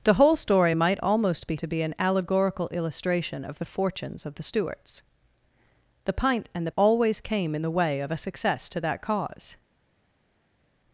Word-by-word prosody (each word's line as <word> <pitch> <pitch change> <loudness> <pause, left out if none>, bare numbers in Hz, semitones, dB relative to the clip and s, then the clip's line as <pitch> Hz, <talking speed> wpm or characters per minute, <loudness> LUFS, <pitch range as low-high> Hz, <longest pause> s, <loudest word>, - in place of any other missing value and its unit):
The 215 - +7
whole 290 +4 +8
story 185 - +4
might 170 +5 +2
almost 195 -3 +2
be 160 -2 -3
to 165 - -5
be 165 0 -2
an 160 -1 -3
allegorical 190 -1 +1
illustration 170 -2 -2
of 145 +1 -10
the 170 - -6
fortunes 190 0 -4
of 150 -1 -10
the 160 - -9
Stuarts. 215 +4 -2 1.0
The - - -1
pint 255 -5 0
and 170 -1 -4
the - - -4
always 220 +1 +4
came 180 -8 -2
in 150 - -4
the 160 - -1
way 165 -5 +1
of 140 +3 -5
a 165 - -2
success 195 +2 -2
to 175 - -5
that 160 -2 -3
cause. 215 -1 -4
180 Hz, 175 wpm, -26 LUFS, 165-205 Hz, 1.0 s, whole